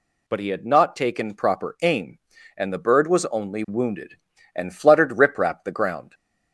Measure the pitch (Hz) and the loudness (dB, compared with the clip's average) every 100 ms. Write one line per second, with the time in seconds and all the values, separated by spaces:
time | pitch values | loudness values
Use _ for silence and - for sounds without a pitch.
0 | _ _ _ 107 101 92 104 143 165 - | _ _ _ -6 -4 -6 2 2 2 -2
1 | 127 117 110 101 110 95 90 - 170 135 | -4 -4 -8 -2 -2 -2 -6 -2 -2 -2
2 | 69 - _ _ - - 98 92 98 131 | -6 -18 _ _ -20 -8 -6 -4 2 2
3 | 151 180 170 110 98 107 104 107 123 90 | 4 0 0 -6 -6 -8 -6 -4 -4 -6
4 | - - _ _ _ - 90 92 147 151 | -14 -20 _ _ _ -10 -10 2 6 6
5 | 147 110 139 - 87 - - 90 101 80 | 4 4 2 2 -4 -4 -10 -4 -4 -4
6 | 65 _ _ _ _ | -16 _ _ _ _